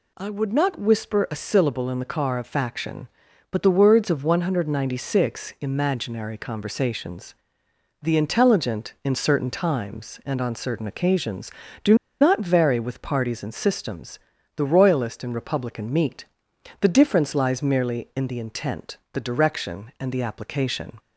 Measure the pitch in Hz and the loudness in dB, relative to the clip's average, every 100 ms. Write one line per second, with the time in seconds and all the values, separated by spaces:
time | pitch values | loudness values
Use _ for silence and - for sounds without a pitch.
0 | _ - 202 202 214 233 381 - 202 214 | _ -10 -8 -4 0 2 0 0 2 2
1 | - 208 - 147 - 202 156 127 127 127 | 2 0 0 -6 2 2 4 0 -4 -4
2 | 127 160 139 123 123 147 123 - - 104 | -4 -2 -2 -2 -2 -4 -4 -6 -10 -10
3 | 120 _ _ _ _ 185 196 180 208 226 | -14 _ _ _ _ 0 2 6 6 6
4 | 208 147 147 175 175 180 151 143 135 127 | 4 -2 2 0 2 -2 0 -2 -2 -4
5 | - 208 127 - - - 139 139 143 131 | -2 0 0 -2 -16 -8 -4 -2 -2 -2
6 | - 117 110 110 - 110 101 - 127 113 | -6 -6 -6 -8 -8 -6 -6 -2 -2 -2
7 | 90 87 - _ _ _ _ _ _ _ | -10 -12 -14 _ _ _ _ _ _ _
8 | 151 160 151 - 254 202 127 107 - _ | 0 2 2 4 6 4 2 -4 -6 _
9 | 139 131 - 139 127 - 170 139 101 - | -4 -2 2 0 0 -4 -2 -2 -4 -10
10 | - - - 131 123 117 131 117 107 - | -14 -14 -6 -4 -4 -4 -6 -6 -6 -2
11 | 180 185 120 98 - - - - - 220 | 0 0 -2 -6 -10 -18 -20 -4 4 4
12 | _ _ 302 392 180 175 156 120 117 - | _ _ 4 4 2 4 4 2 -2 -10
13 | - 139 120 117 107 - 202 - - 87 | -4 -2 -2 -4 -8 -2 -2 -2 -8 -10
14 | - - _ _ _ - 139 170 202 151 | -14 -20 _ _ _ -6 2 6 6 6
15 | 117 - 123 117 - 147 120 - 110 147 | 0 -6 -6 -6 -4 -4 -4 -8 -2 0
16 | 156 - - _ _ _ - - 196 208 | 0 -4 -20 _ _ _ -20 0 4 6
17 | 294 180 147 147 131 127 139 135 123 120 | 6 4 2 0 0 0 2 2 0 -4
18 | - - 131 120 113 - 143 92 - - | -6 -6 -4 -4 -6 -6 -6 -6 -10 -20
19 | _ 135 120 123 151 - - 90 110 _ | _ -8 -4 0 0 0 -8 -10 -12 _
20 | 131 127 117 - 107 147 131 - - 110 | -6 -4 -4 -8 -8 -4 -4 -4 -10 -14
21 | _ | _